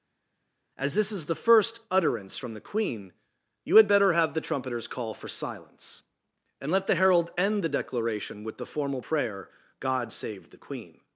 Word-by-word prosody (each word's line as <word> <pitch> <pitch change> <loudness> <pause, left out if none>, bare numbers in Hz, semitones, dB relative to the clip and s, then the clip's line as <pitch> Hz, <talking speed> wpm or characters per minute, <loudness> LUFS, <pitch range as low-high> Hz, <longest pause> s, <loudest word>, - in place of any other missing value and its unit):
"As 140 +4 -1
this 215 0 +4
is 185 -8 -2
the 165 - -1
first 230 0 +4
utterance 160 - +1
from 125 -4 -4
the 110 - -10
Queen, 115 - -4 0.5
you - - 0
had 220 -2 +9
better 200 -2 +5
have 165 -1 +2
the 160 - -1
trumpeters 125 -6 -3
call 115 -3 -5
for - - -11
silence, - - -3 0.6
and 140 - -4
let 190 +1 +1
the - - +3
herald 180 -3 +4
end 200 +3 +1
the 165 - -1
declaration 115 -5 -3
with 110 - -7
the - - -6
formal 140 -3 -3
prayer, 120 - -3 0.3
God 130 -2 -1
save 100 -3 -1
the - - -18
Queen." - - -11
150 Hz, 175 wpm, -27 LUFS, 120-195 Hz, 0.6 s, had